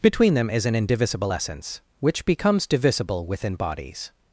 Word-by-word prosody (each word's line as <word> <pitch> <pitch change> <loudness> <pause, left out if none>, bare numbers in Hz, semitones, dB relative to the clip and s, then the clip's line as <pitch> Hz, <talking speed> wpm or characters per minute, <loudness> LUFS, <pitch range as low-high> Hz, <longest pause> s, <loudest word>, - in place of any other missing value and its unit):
BETWEEN 220 -2 +6
THEM 120 -5 +1
IS 115 +2 -1
AN 120 - +1
INDIVISIBLE 110 -3 0
ESSENCE 90 - -5 0.2
WHICH 155 +3 0
BECOMES 200 +2 +2
DIVISIBLE 125 - 0
WITHIN 95 0 -5
BODIES. 65 - -7
120 Hz, 155 wpm, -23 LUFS, 100-160 Hz, 0.2 s, BETWEEN